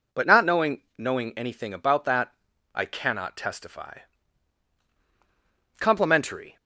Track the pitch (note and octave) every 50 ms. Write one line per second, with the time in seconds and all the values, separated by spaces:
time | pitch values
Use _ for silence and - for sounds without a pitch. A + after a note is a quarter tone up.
0 | _ _ _ B2+ C3 D3+ G3 A#3 G3 E3+ F3 E3+ D#3 D3+ C#3 - _ _ _ -
1 | A2+ B2+ C3 B2+ A#2 A2+ - A2 A#2+ B2 A#2 - A#2+ G#2+ F#2+ F2 - C#3 C#3+ C#3+
2 | - C#3 B2+ B2 B2 - _ _ _ _ _ _ _ _ _ - G2 - - -
3 | - C3 A2+ G2+ F#2 - _ - - G#2 F#2+ - - E2+ - D2+ D2 D2 - -
4 | - _ _ _ _ _ _ _ _ _ _ _ _ _ _ _ _ _ _ _
5 | _ _ _ _ _ _ _ _ _ _ _ _ _ _ _ _ - A3 A3 G3+
6 | G3 D#3+ D#3+ D#3 B2+ - G2 E2 - - - _ _